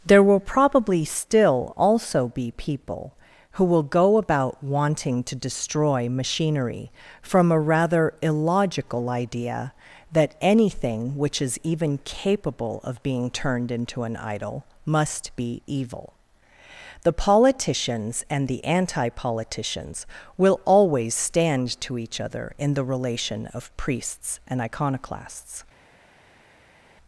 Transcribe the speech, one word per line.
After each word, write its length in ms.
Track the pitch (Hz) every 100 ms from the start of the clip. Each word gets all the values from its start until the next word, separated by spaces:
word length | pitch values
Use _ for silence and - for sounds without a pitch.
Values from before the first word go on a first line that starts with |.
There 180 | - 202
will 160 | 196 196
probably 640 | 196 - 277 277 214 180
still 680 | 151 - - 220 196 127 - -
also 540 | 185 226 - 156 123
be 220 | 131 117 -
people 560 | - 139 - - 139 _ - _ _
who 120 | -
will 180 | 185 170
go 340 | 143 175 190 214
about 460 | 185 147 127 -
wanting 600 | 139 143 147 156 - 123
to 120 | 123
destroy 760 | 131 131 - - 151 151 131 120
machinery 840 | 127 131 - 156 151 120 104 - - - -
from 300 | - 190 175
a 80 | 160
rather 540 | 156 160 170 170 156 -
illogical 880 | 160 151 160 185 196 - - 120 120
idea 640 | 123 123 123 120 120 123 _ - - _
that 220 | 160 147 -
anything 760 | 175 220 208 - 123 110 120
which 260 | 139 143 -
is 180 | 135 -
even 360 | 160 165 160 139
capable 840 | - - 196 208 156 131 117 107
of 200 | - 120
being 260 | 139 127 123
turned 420 | - 139 123 120
into 320 | 120 120 -
an 140 | 113 113
idol 480 | 110 104 104 127 - _
must 500 | - 156 151 - -
be 260 | - 120 - -
evil. 460 | 139 120 - - _ _ _ _ _ - - - -
The 100 | 170
politicians 1120 | 165 - 208 262 262 - 131 - 113 107 - -
and 180 | 143 135
the 160 | 127
anti 460 | - 175 185 160 120
politicians 960 | - 127 113 110 - 104 90 - - - - - -
will 240 | 190 185
always 500 | - 196 196 139 113
stand 640 | 113 - 170 165 135 123 -
to 160 | - 123
each 220 | 113 -
other 340 | 110 113 117 -
in 160 | 143
the 100 | 143
relation 680 | 131 131 127 117 - 107 -
of 220 | 120 - -
priests 640 | - 120 - - - - -
and 140 | 127
iconoclasts. 1000 | 113 - 147 131 - - - - - - - _ _ _ _ _ _ _ _ _ _ _ _ _